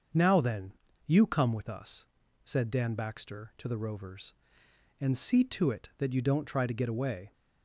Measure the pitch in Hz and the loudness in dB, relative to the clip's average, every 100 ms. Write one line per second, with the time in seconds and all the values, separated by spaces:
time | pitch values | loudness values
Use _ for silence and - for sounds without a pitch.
0 | _ 160 175 190 123 107 95 - _ _ | _ 2 6 6 4 -2 -8 -16 _ _
1 | - 175 220 - 123 110 - 95 - - | 4 4 6 4 2 0 -6 -12 -12 -16
2 | - _ _ _ - 135 117 127 117 113 | -18 _ _ _ -4 -2 0 0 -2 -2
3 | 110 - - 104 110 - 120 113 110 104 | -6 -8 -12 -12 -14 -12 -6 -4 -4 -6
4 | 95 92 - _ _ _ _ _ _ _ | -10 -14 -18 _ _ _ _ _ _ _
5 | 135 127 - 247 254 - 156 107 - _ | -2 -2 2 2 2 2 0 0 -10 _
6 | 139 127 123 143 139 139 123 113 120 113 | -2 0 2 0 0 -2 -2 -2 -2 -2
7 | 135 95 101 _ _ _ | -4 -6 -12 _ _ _